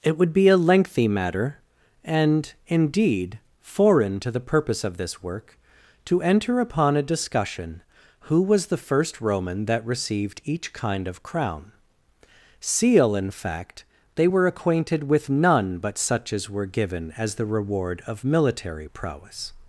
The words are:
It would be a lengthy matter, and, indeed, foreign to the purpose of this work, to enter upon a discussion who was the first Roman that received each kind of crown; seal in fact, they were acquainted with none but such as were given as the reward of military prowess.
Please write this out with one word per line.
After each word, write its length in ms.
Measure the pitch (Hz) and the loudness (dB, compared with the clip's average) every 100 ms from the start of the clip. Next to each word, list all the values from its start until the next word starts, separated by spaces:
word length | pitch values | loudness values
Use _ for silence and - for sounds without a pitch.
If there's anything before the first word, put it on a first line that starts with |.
It 140 | 156 160 | -2 2
would 160 | 175 | 2
be 140 | 175 190 | 6 6
a 100 | 190 | 6
lengthy 500 | 165 190 180 - 110 | 6 4 4 0 2
matter, 520 | 101 90 90 127 147 _ _ _ _ | 2 -2 -2 -4 -6 _ _ _ _
and, 480 | - 160 156 156 147 - - | -4 0 2 2 -2 -16 -2
indeed, 720 | 165 156 190 214 101 90 110 _ _ | 0 2 2 2 0 -4 -10 _ _
foreign 580 | - - 208 165 101 98 | -10 2 4 6 2 -2
to 100 | 120 | -4
the 80 | 117 | -6
purpose 440 | - 156 147 107 | 0 0 0 -4
of 140 | 104 | -4
this 260 | 90 90 - | -6 -8 -8
work, 360 | 90 98 - _ _ _ _ _ | -10 -10 -12 _ _ _ _ _
to 160 | - 180 | -2 0
enter 380 | 170 202 226 247 | 4 2 2 0
upon 360 | 240 160 143 | 0 2 2
a 80 | 147 | 2
discussion 800 | 139 160 - 123 98 - 82 80 _ _ _ _ | 0 -4 -2 -2 -2 -8 -12 -12 _ _ _ _
who 200 | - 160 | 0 0
was 260 | 190 208 - | 4 2 2
the 100 | 175 | -6
first 440 | - 139 165 - | 0 0 0 -4
Roman 440 | 110 98 92 92 | -2 -2 -2 -4
that 200 | 107 113 | -2 -2
received 560 | 113 123 - 107 101 - | -2 -6 -2 -2 -4 -6
each 280 | - 165 - | -8 -6 -8
kind 340 | - 113 98 92 | -6 -4 -4 -6
of 160 | 90 | -10
crown; 480 | - 170 123 78 101 _ _ _ _ _ _ _ _ _ | -8 -4 -4 -6 -14 _ _ _ _ _ _ _ _ _
seal 560 | - - 240 226 117 | -4 0 6 6 4
in 160 | 101 95 | 2 -4
fact, 540 | - 98 82 90 - - _ _ | -6 -8 -8 -12 -20 -20 _ _
they 120 | - | 0
were 220 | 170 190 180 | 2 4 0
acquainted 560 | - 175 165 156 160 | 0 0 0 0 -4
with 260 | 143 147 - | 0 0 2
none 500 | 139 175 143 95 87 | 2 4 4 0 -4
but 180 | 101 - | -6 -4
such 360 | - 120 - | -2 -2 -2
as 160 | 104 101 | -8 -6
were 160 | 101 | -6
given 480 | 98 113 101 87 80 95 | -4 -2 -2 -4 -8 -6
as 180 | 110 | -6
the 100 | - | -4
reward 560 | 107 110 101 101 90 90 - | -4 -2 -2 -4 -4 -6 -8
of 180 | 107 | -6
military 640 | 127 160 139 - 90 78 76 | 0 2 2 -2 -8 -10 -12
prowess. 680 | - 85 71 95 - - - | -10 -10 -10 -16 -16 -16 -16